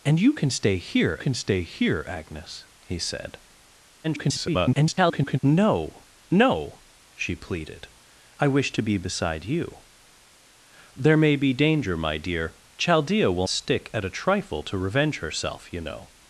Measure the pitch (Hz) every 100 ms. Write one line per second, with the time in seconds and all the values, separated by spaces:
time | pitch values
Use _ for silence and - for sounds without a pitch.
0 | 147 160 233 302 139 - 113 95 - 254
1 | 143 80 156 120 - 95 85 - 240 92
2 | 71 85 80 78 78 - - - - 87
3 | - - - - - - - - - -
4 | 160 151 143 - - 147 90 127 156 -
5 | 175 - 143 139 135 160 208 101 76 -
6 | - - - 180 254 - 73 - - -
7 | - - - 85 - 90 78 - - -
8 | - - - - 143 135 127 - 107 101
9 | 90 - 87 80 95 165 - - - -
10 | - - _ - - - - - - -
11 | 151 156 156 139 139 127 151 156 101 82
12 | 80 78 85 85 80 - - - - 165
13 | 147 214 131 90 92 - - 123 - 113
14 | 92 - - 202 - 76 - 98 95 127
15 | 151 - 78 - 71 - - 87 78 55
16 | - -